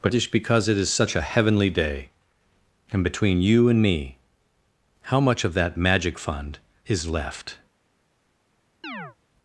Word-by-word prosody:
But - - 0
just 120 -1 0
because 115 -1 +1
it 110 -2 +2
is 95 -2 0
such - - +1
a - - 0
heavenly 105 -4 +2
day 70 -6 -3 0.8
and 95 -2 -1
between 90 0 0
you 115 +5 +5
and 115 -2 +4
me, 75 -10 -1 0.9
how 130 +1 0
much 125 -3 +2
of 105 -7 -2
that 85 -1 -1
magic 90 0 +1
fund 70 -2 -9 0.3
is 85 - -2
left?" 80 -3 -8
95 Hz, 140 wpm, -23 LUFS, 85-115 Hz, 0.9 s, you